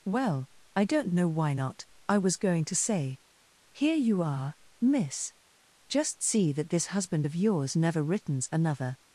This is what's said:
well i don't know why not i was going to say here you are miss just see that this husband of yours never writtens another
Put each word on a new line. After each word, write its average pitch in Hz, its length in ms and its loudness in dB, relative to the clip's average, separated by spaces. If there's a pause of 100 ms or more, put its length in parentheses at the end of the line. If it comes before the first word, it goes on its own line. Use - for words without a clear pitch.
well 190 440 0 (260)
i 202 100 4
don't 269 280 0
know 175 140 4
why 156 260 0
not 131 320 -6 (240)
i 208 100 2
was 185 180 0
going 170 300 0
to 190 80 -8
say 143 440 -2 (540)
here 311 240 0
you 226 260 2
are 143 320 -2 (260)
miss 240 520 0 (560)
just - 340 -2
see 180 300 2
that 151 160 -2
this 170 180 0
husband 170 400 -2
of 151 120 -4
yours 175 400 0
never 165 260 2
writtens 147 500 -2
another 147 460 -2 (160)